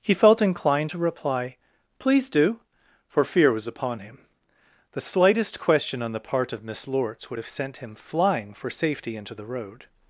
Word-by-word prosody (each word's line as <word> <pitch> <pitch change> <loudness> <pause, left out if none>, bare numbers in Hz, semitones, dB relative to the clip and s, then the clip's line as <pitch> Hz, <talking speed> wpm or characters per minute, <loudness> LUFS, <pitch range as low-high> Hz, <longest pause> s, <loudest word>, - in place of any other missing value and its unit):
He 205 - +3
felt 220 +3 +7
inclined 155 -7 +2
to 175 - -7
reply," 135 -7 -3 0.4
Please 270 0 +3
do," 190 - +2 0.5
for - - +2
fear 170 -5 +5
was 110 0 -3
upon 120 -1 -5
him. 105 +1 -18 0.7
The - - -4
slightest 205 +4 +3
question 145 -6 +1
on 115 -1 -5
the 110 - -4
part 130 +3 -3
of 110 -2 -9
Miss 110 +3 -7
Lorts 130 -5 -4
would - - -7
have 115 - -6
sent 135 -2 -4
him 120 -6 -13
flying 150 - -1
for - - -8
safety 145 -8 -2
into 105 -1 -11
the 105 - -14
road. 115 -5 -10
135 Hz, 185 wpm, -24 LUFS, 115-175 Hz, 0.7 s, felt